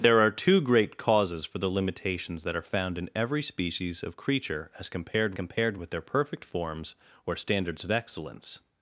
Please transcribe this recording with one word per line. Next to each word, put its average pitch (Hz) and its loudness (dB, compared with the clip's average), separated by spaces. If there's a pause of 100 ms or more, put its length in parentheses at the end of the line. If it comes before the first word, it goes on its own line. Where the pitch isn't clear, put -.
There 117 8
are 107 8
two 185 4
great 120 4
causes 92 2
for - -8
the 95 0
limitations 92 -2
that 85 -4
are 82 -2
found 92 -2
in 85 -6
every 127 -2
species 87 -4
of - -8
creature 80 -4
as 95 -6
compared 101 -2
compared 98 -2
with 85 -10
their 85 -4
perfect - -4
forms 80 -6 (280)
or 85 -2
standards 92 -2
of 95 -2
excellence. - -8 (220)